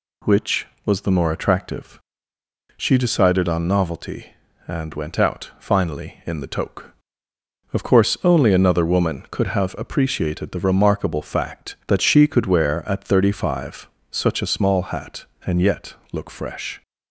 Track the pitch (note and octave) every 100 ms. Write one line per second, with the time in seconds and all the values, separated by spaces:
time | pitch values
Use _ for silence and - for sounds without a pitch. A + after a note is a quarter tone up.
0 | _ _ - G2+ - - - _ - G2
1 | - F#2 E2 E2 - F2+ - - - -
2 | _ _ _ _ _ _ _ _ - B2+
3 | B2 - F#2 F#2 F2 E2 E2+ G2+ F2 E2
4 | - - - _ _ _ - E2+ D#2+ D2+
5 | D2+ - G2 - - - - G2 F2 D2
6 | D#2+ - - D#2+ C#2 - - - - _
7 | _ _ _ _ _ _ _ G#2 - B2
8 | G#2+ - F3 E3+ A#2+ F#2 F#2+ F2 E2 F2+
9 | E2+ C#2 - - G#2+ G2+ F#2+ - - -
10 | C3 - D#2+ D#2 - F2 F#2+ F#2+ G#2 G2+
11 | F2 D#2 - - C#2+ - - - - G2
12 | - D3 D3 B2 G2 F2 D2+ D#2+ - G2
13 | - F#2+ G2 G2 D#2+ C2+ D2 - - _
14 | _ - A2+ - F2+ - G2 F#2+ F2+ D#2
15 | - - - _ - F2 F#2+ - - -
16 | _ E2 - - C#2 - - - _ _
17 | _